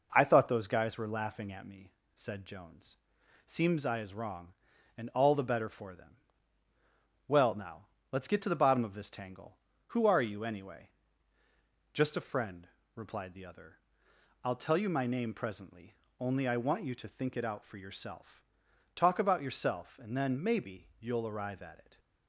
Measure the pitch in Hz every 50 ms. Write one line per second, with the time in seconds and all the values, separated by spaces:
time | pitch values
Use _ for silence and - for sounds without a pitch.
0 | _ _ - 120 143 - 170 143 123 - 127 113 107 - 127 113 113 113 - -
1 | 110 107 110 110 107 107 - - 110 98 95 98 98 98 98 95 98 101 _ _
2 | _ _ _ - - - 104 98 95 - 101 95 87 80 80 95 - - - _
3 | _ _ _ _ _ _ _ - _ - - - 165 175 175 156 135 131 117 113
4 | 107 95 95 104 117 107 92 87 87 87 - _ _ _ _ _ _ _ _ -
5 | 113 120 - 127 135 143 147 139 131 120 123 113 110 107 - - 107 95 90 85
6 | 73 76 - _ _ _ _ _ _ _ _ _ _ _ _ _ _ _ _ _
7 | _ _ _ _ _ - 139 147 131 117 104 104 98 87 80 80 - _ _ _
8 | _ _ - 135 - - 208 202 - 202 175 139 151 135 131 127 117 104 98 104
9 | 101 - - - 98 92 92 92 90 - - _ _ _ _ _ _ _ - 233
10 | 226 208 190 156 123 107 104 101 110 117 107 98 95 95 82 - - _ _ _
11 | _ _ _ _ _ _ _ _ _ _ _ _ _ _ _ _ _ _ _ -
12 | 151 147 - - - - - 131 117 101 90 87 85 - _ _ _ _ _ 117
13 | 107 95 - 104 95 92 87 95 95 90 82 - 85 82 82 _ _ _ _ _
14 | _ _ _ _ _ _ _ _ - 123 123 - - - 160 175 214 202 170 139
15 | 127 120 127 127 120 113 104 - - 113 101 - 98 - - 87 90 107 _ _
16 | _ _ _ _ 127 127 131 135 135 123 120 120 117 135 165 240 196 131 123 -
17 | - 104 - - 131 131 - 123 117 113 107 104 - - - 101 92 98 95 -
18 | - 107 90 - - - - - _ _ _ _ _ _ _ _ _ _ _ -
19 | 175 180 180 - 202 196 185 165 143 131 - - - 135 104 87 90 - - -
20 | - 104 120 135 139 135 127 131 165 220 233 214 - 98 95 90 - - - _
21 | 113 117 123 117 113 110 104 104 101 101 98 87 92 82 80 82 - _ - _
22 | _ _ _ _ _